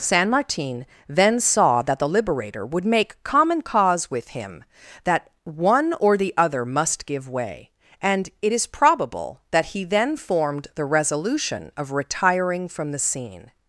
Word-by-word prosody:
San 185 +1 +3
Martin 150 - -2 0.2
then 200 +11 +4
saw 200 - +5
that 135 0 -2
the 145 - 0
Liberator 170 - -2
would 175 +4 -4
make 225 -2 +1
common 315 +4 +3
cause 185 - +2
with 120 -3 -7
him, 100 - -12 0.4
that - - 0
one 205 - +2
or 205 0 +5
the 195 -2 -2
other 145 -7 +2
must 150 +5 -1
give 140 -2 -7
way, 125 -4 -8 0.3
and 190 -2 0
it 215 +1 +1
is 235 -1 +1
probable 305 +3 +1
that 165 -2 +2
he 195 +3 -7
then 220 - +1
formed 150 - -2
the 150 - -4
resolution 155 - -1
of 145 -2 -7
retiring 180 +5 0
from 155 -3 -7
the 145 - -7
scene. 120 -9 -3
170 Hz, 160 wpm, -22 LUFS, 145-210 Hz, 0.4 s, saw